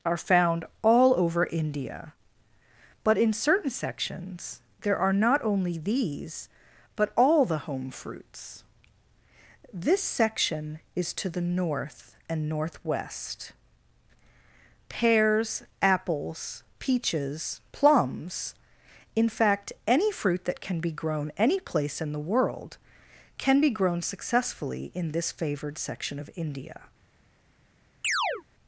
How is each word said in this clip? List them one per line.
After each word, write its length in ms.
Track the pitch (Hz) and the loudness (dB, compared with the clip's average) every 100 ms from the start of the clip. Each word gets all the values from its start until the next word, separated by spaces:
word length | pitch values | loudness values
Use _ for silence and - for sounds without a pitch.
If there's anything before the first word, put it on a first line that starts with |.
are 120 | 170 170 | 0 -2
found 480 | - 180 175 170 - _ | 4 4 6 0 -6 _
all 320 | 220 240 262 | 4 6 6
over 300 | 254 170 170 | 6 2 2
India; 680 | 175 160 156 143 131 80 - _ _ _ _ _ _ _ - _ | 0 0 -2 -4 -6 -8 -12 _ _ _ _ _ _ _ -20 _
but 160 | 214 214 | 0 4
in 140 | 226 | 2
certain 360 | 208 - 392 330 | 2 2 2 2
sections 920 | - 135 - - 147 - 180 - - _ _ | -4 -8 -6 -6 -6 -10 -10 -12 -16 _ _
there 160 | 208 - | -2 2
are 160 | 190 | 2
not 300 | 196 226 285 | 4 4 2
only 340 | 214 202 180 165 | 2 0 0 -2
these, 720 | 156 254 190 143 151 - - _ - - _ | -2 0 -2 -4 -8 -12 -16 _ -20 -20 _
but 160 | - 208 | -2 0
all 300 | - 269 320 | 4 6 6
the 240 | 214 156 - | 4 0 -2
home 220 | 131 131 | -6 -6
fruits. 720 | - - - - - - - _ _ _ _ _ _ _ - - - - | -10 -12 -12 -14 -18 -16 -18 _ _ _ _ _ _ _ -20 -20 -20 -14
This 300 | 185 190 392 | -4 2 2
section 760 | - - 220 - - 156 151 156 _ | 0 0 0 0 -2 -2 -6 -8 _
is 180 | - 175 | -4 -4
to 160 | - 190 | -4 -4
the 120 | 170 | -2
north 760 | 175 180 175 135 147 - - _ - | 0 0 0 -2 -4 -10 -20 _ -6
and 220 | 160 151 | -4 -2
northwest. 1040 | 156 160 - 160 135 - - - - - - _ _ _ _ _ _ _ _ - _ - _ _ | -2 -4 -4 -2 -2 -2 -10 -12 -12 -14 -18 _ _ _ _ _ _ _ _ -20 _ -20 _ _
Pears, 720 | - 233 226 214 214 226 - - _ | 0 4 4 4 2 0 -6 -12 _
apples, 800 | 196 185 - 147 156 160 - - _ _ | 2 2 0 -2 -4 -8 -12 -14 _ _
peaches, 840 | - 254 - 156 139 156 - - _ | 0 0 0 -2 -4 -6 -8 -10 _
plums 840 | - 294 277 131 135 165 - - - _ _ - - - | 4 6 6 2 -4 -8 -10 -10 -14 _ _ -20 -20 -4
in 140 | - 226 | 0 0
fact, 460 | - 220 202 - - | 4 2 2 -4 -8
any 240 | - 262 415 | 2 2 2
fruit 360 | - 196 180 | 0 0 0
that 160 | - - | -2 -6
can 180 | - 170 | -4 -2
be 120 | 165 | -2
grown 420 | 151 160 156 147 | -4 -4 -2 -4
any 240 | - 240 381 | 0 2 2
place 400 | - 156 147 - | 0 -2 -2 -4
in 140 | 151 | -4
the 60 | 151 | -4
world 580 | 151 233 180 - - - _ - - - - - | -2 0 0 -4 -12 -16 _ -20 -20 -20 -20 -2
can 240 | - 269 | 2 4
be 120 | 294 | 4
grown 320 | 208 185 175 | 2 0 0
successfully 880 | - - - 240 240 - 139 127 135 | -4 -8 0 0 0 -6 -6 -6 -6
in 200 | 180 165 | -4 -2
this 200 | 156 - | -2 -4
favored 460 | - 156 147 147 147 | -4 -4 -4 -6 -8
section 400 | - 117 - 143 | -8 -8 -8 -8
of 100 | 143 - | -10 -6
India. 520 | 160 139 151 - - _ _ _ _ _ _ _ _ _ _ _ - 1077 880 494 _ _ | -6 -6 -12 -16 -20 _ _ _ _ _ _ _ _ _ _ _ -4 -2 -2 -4 _ _